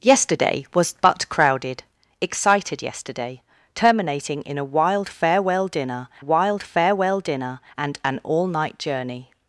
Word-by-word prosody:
Yesterday 195 - +4
was 175 -1 +2
but 185 -1 +4
crowded, 130 -4 +1 0.4
excited 200 -7 +1
yesterday, 130 -1 -8 0.3
terminating 150 -11 +1
in 145 0 -8
a 140 - -3
wild 175 +8 +1
farewell 185 +2 +1
dinner 125 -6 -6
wild 180 +8 +1
farewell 190 +2 +1
dinner 130 -7 -5 0.2
and 145 -1 -5
an 135 0 -1
all 165 +4 0
night 155 -4 -3
journey. 130 -4 -6
155 Hz, 125 wpm, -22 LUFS, 135-185 Hz, 0.4 s, Yesterday